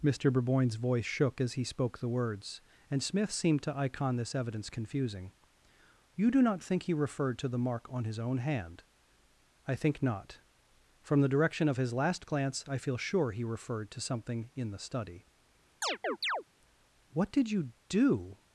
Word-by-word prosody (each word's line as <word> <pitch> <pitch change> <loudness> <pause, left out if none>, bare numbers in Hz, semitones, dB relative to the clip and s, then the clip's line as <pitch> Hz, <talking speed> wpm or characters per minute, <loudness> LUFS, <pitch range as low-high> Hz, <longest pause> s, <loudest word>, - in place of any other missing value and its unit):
Mister 140 0 +4
Burboyne's 130 -2 +3
voice 120 0 +1
shook 140 -4 +1
as 125 -3 0
he 130 -3 -1
spoke 120 +2 -2
the 125 - -3
words, 115 -4 -3 0.3
and 135 -2 0
Smith 200 +8 +1
seemed 155 -5 +3
to 150 -2 -3
icon 135 -1 0
this 120 -3 -3
evidence 115 -6 -4
confusing. 110 -5 -4 0.8
"You 220 +6 +5
do 270 +1 +7
not 220 -7 +4
think 185 -2 0
he 175 - 0
referred 145 -4 0
to 140 - -1
the 125 -1 -2
mark 120 -1 -1
on 125 -3 -4
his 110 0 -5
own 125 +3 -1
hand?" 115 - -3 0.8
"I 135 - +1
think 150 +4 +1
not. 120 -8 -2 0.6
From 145 -2 +5
the 140 - +5
direction 150 +3 +4
of 135 - 0
his 130 -2 0
last 165 +8 +1
glance, 135 -3 -1
I 135 -2 -3
feel 135 -1 -2
sure 150 - +1
he 120 +4 -5
referred 115 -1 -5
to - - -11
something 115 -1 -4
in 120 -5 -4
the 100 - -10
study." 100 -6 -7 1.9
"What 180 +6 +1
did 270 -6 +3
you 170 - -1 0.2
do?" 100 - +3
130 Hz, 175 wpm, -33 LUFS, 115-145 Hz, 1.9 s, do